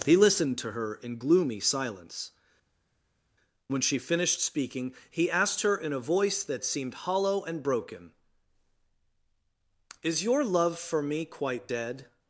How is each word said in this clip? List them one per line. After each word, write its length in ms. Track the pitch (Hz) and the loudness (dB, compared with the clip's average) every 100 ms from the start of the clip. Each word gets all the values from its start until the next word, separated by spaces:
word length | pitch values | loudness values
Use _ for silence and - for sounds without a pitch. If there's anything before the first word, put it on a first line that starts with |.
He 120 | 143 180 | 6 8
listened 400 | 208 - 147 123 | 8 6 0 -2
to 120 | 113 | -4
her 240 | 110 110 | -4 -6
in 220 | 104 120 117 | -6 -8 -6
gloomy 420 | 127 180 151 104 | 4 4 4 0
silence. 720 | - 135 127 95 85 - - _ _ _ _ _ _ _ _ _ _ _ _ _ - | 0 0 -2 -6 -12 -12 -12 _ _ _ _ _ _ _ _ _ _ _ _ _ -4
When 140 | 135 | -2
she 180 | - 131 | 0 -2
finished 420 | - 170 175 - | 0 0 0 0
speaking 540 | - 156 127 135 127 - - | -2 -2 -4 -4 -8 -10 -10
he 200 | - 170 | -2 0
asked 300 | 175 202 - | 2 0 2
her 160 | 208 196 | 0 0
in 160 | 160 | -2
a 60 | 139 | -4
voice 440 | 123 180 202 - | 0 2 2 -2
that 220 | - 131 | -4 -4
seemed 400 | - 147 131 - | -2 -4 -4 -6
hollow 380 | 180 190 196 196 | -2 0 2 0
and 200 | 165 165 | -2 -4
broken:' 500 | 139 123 104 95 85 _ _ _ _ _ _ _ _ _ _ _ _ _ _ _ _ _ _ - | 0 0 -2 -14 -16 _ _ _ _ _ _ _ _ _ _ _ _ _ _ _ _ _ _ -6
Is 180 | 160 160 | -2 -2
your 220 | 202 269 | 2 2
love 340 | 254 175 170 165 | 4 4 2 0
for 240 | - 160 | -2 -2
me 220 | 143 151 | 0 -2
quite 440 | 160 - 139 123 - | -4 -4 -2 -2 -4
dead 420 | 120 117 131 139 _ | -4 -4 -8 -14 _